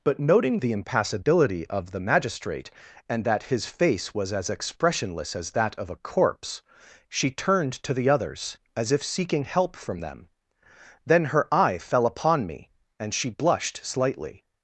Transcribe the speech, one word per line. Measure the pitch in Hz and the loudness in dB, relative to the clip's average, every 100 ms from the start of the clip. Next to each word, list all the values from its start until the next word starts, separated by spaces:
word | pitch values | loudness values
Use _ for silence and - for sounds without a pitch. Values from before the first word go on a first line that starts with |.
But | 147 135 | 0 2
noting | 147 202 254 113 | 4 4 4 0
the | 120 | 0
impassibility | 107 - 120 104 104 117 175 131 87 - | -2 0 0 0 0 2 4 4 2 -4
of | 101 90 | -6 -4
the | 95 | -8
magistrate | 92 160 123 - 101 71 - - - - - | 0 0 0 -8 -6 -8 -10 -20 -20 -20 -6
and | 117 | -2
that | 113 107 | 0 -2
his | - 123 - | 0 -4 -4
face | - 175 101 - | 0 2 2 -4
was | 104 95 | -4 -4
as | 101 92 | -4 -4
expressionless | 101 - - 170 170 107 82 73 | -6 -8 0 0 0 -4 -6 -6
as | 90 85 | -8 -4
that | 117 110 - | 0 0 -2
of | 92 | -10
a | |
corpse, | 87 - - 139 - - - _ _ - - _ | -10 -4 2 2 2 -12 -14 _ _ -20 -20 _
she | - 135 | -2 -2
turned | - - 190 139 - | 0 0 2 0 -4
to | - | -4
the | 127 127 | 0 2
others, | 143 87 67 - - _ | 2 0 -8 -12 -12 _
as | - 113 | -6 0
if | 139 | 0
seeking | - - 180 156 | 0 -4 0 -2
help | 135 185 180 | 0 0 0
from | - - 90 | -4 -8 -6
them. | 78 67 - _ _ _ _ - - _ - | -8 -10 -20 _ _ _ _ -20 -20 _ 2
Then | 170 147 | 4 4
her | 151 - | 0 2
eye | 160 160 90 | 2 2 0
fell | - 131 117 | 0 2 2
upon | - 160 160 92 | 2 2 2 0
me, | 69 - _ _ _ | -8 -16 _ _ _
and | 107 | -6
she | - 127 | -4 -4
blushed | 104 156 113 - - | 0 0 2 -2 -10
slightly. | - 131 131 113 76 - _ _ | -8 -2 -2 -2 -12 -14 _ _